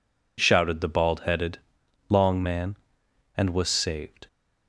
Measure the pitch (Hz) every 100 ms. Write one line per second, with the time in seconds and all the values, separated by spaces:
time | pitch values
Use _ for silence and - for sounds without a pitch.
0 | _ _ _ - - 95 85 80 85 87
1 | 82 82 - 85 85 - _ _ _ _
2 | _ 98 95 92 90 87 92 104 _ _
3 | _ _ _ - 98 87 87 - - 78
4 | 73 _ - _ _ _